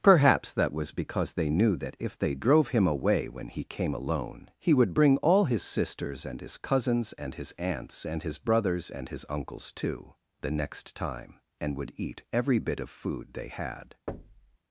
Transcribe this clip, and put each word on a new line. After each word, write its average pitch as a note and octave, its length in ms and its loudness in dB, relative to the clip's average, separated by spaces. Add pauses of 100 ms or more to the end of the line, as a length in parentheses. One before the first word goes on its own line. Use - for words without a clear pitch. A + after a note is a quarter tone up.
Perhaps C#3+ 520 6
that E2+ 180 2
was D2+ 180 -4
because E2+ 420 -4
they D#2 180 0
knew F#2 260 4
that C2+ 220 -6
if - 180 -6
they D#2+ 160 0
drove B2+ 360 2
him G#2 180 4
away D2 420 0
when A#1 200 -10
he - 140 -6
came D#2+ 300 -4
alone, B1+ 640 -4
he - 160 2
would A#2 220 4
bring C#3+ 220 6
all F#3 280 4
his B2 160 0
sisters - 640 -4
and C2 160 -6
his - 160 -10
cousins B2 560 0
and C#2+ 220 -8
his - 240 -8
aunts, E2 440 -4
and D#2+ 200 -4
his D2+ 160 -4
brothers G2+ 500 0
and C2+ 200 -8
his C#2+ 200 -8
uncles C#2+ 420 -6
too, - 440 -6 (260)
the C#2+ 100 -2
next - 440 -4
time, B1 440 -8 (200)
and D2 180 -4
would C#2 200 -6
eat - 260 -8 (100)
every B2 240 2
bit D2+ 220 -2
of C2 100 -8
food C2+ 440 -8
they A1+ 140 -8
had. A#1+ 480 -10 (760)